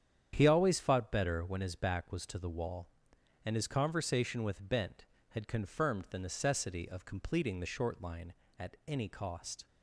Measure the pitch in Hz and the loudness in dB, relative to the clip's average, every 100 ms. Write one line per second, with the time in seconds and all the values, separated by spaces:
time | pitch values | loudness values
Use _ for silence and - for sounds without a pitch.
0 | _ _ _ - 147 160 185 170 - 131 | _ _ _ 6 8 10 6 4 4 4
1 | 113 110 90 82 87 95 95 87 95 90 | 4 2 2 0 -2 -2 -2 0 0 0
2 | - 90 - 92 90 82 82 90 85 _ | -4 -8 -6 -6 -4 -4 -4 -6 -12 _
3 | _ - _ _ 110 110 - 139 147 165 | _ -20 _ _ -2 -2 0 0 2 0
4 | - 127 120 123 107 95 98 123 90 - | 0 0 0 -2 -2 -4 -2 0 0 -8
5 | - _ _ 120 107 117 95 - 156 104 | -20 _ _ -8 -2 -4 -4 0 0 0
6 | - 95 92 - 143 139 - 87 85 92 | -4 -6 -6 -2 0 0 -2 -4 -6 -8
7 | - 98 - 165 139 92 87 - 120 - | -8 -8 -2 -2 0 -4 -6 -2 -2 -2
8 | 87 82 85 - _ - 90 - - 143 | -8 -8 -10 -16 _ -10 -10 -10 -6 -4
9 | 107 - 98 85 - - - _ | -4 -4 -6 -6 -10 -12 -14 _